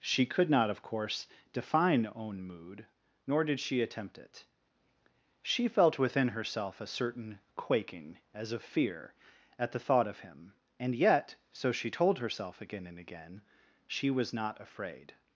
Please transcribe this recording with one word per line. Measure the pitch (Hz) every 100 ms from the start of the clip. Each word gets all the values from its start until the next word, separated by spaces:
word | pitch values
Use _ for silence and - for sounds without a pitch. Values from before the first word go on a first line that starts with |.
She | - -
could | 127 - 170
not, | 135 110
of | 101
course, | - 110 107 - - - _
define | 127 - 156 180 139 107
own | 113 110 98
mood, | 92 87 85 101 107 _ _ _ -
nor | 147
did | 151 139
she | - 127
attempt | 113 - 101 -
it. | - - - _ _ _ _ _ _ _ _ _
She | - - 240
felt | 214 170 -
within | 131 139 127
herself | 107 107 113 98 -
a | 104
certain | - 120 120 110 101 _
quaking, | - - 123 104 90 76 85 _
as | 104 110
of | 113
fear, | - 165 120 82 - _ - _ _ -
at | 120
the | 120
thought | - 127 104
of | 98
him, | 87 71 87 _ _ _
and | 127
yet, | 120 190 147 - - _
so | - 131
she | 120 117
told | - 180 160
herself | 117 - 92 -
again | 101 104 90
and | 87
again, | 87 85 82 98 _ _ _ _ _
she | - 139
was | 131 113
not | 113 110 104
afraid. | 101 - 98 67 71 - _